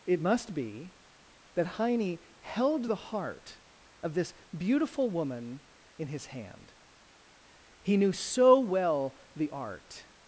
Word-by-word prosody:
It 180 -2 +2
must 225 +4 +1
be 140 - -8 0.6
that 175 +1 -1
Heine 220 -6 0 0.2
held 265 +3 0
the 220 -4 -3
heart 210 -6 -7 0.4
of 165 -1 -4
this 180 -3 -1 0.2
beautiful 265 - +1
woman 130 - -5 0.4
in 160 -3 -7
his 145 -1 -8
hand. 120 -8 -15 1.1
He 200 +1 +3
knew 200 -1 +5
so 255 +7 +7
well 170 - +1 0.2
the 155 -1 -2
art 125 -9 -11
180 Hz, 125 wpm, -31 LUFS, 150-230 Hz, 1.1 s, so